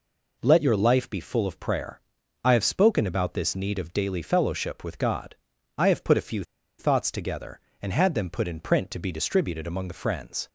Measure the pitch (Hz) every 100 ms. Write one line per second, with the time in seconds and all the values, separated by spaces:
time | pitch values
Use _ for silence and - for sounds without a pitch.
0 | _ _ _ _ 120 165 151 104 110 131
1 | - 95 - 120 98 - - 87 - -
2 | _ _ _ _ 127 120 - - 214 170
3 | 101 92 92 - 82 95 98 95 82 -
4 | 98 92 78 180 95 - - - 85 -
5 | 120 78 52 - _ _ _ - 180 180
6 | - 127 - 107 90 _ _ _ - 135
7 | - - 87 78 57 - _ _ 98 101
8 | 185 123 90 - 90 80 - 165 92 90
9 | 90 80 - 190 120 80 78 90 92 -
10 | 120 82 58 - -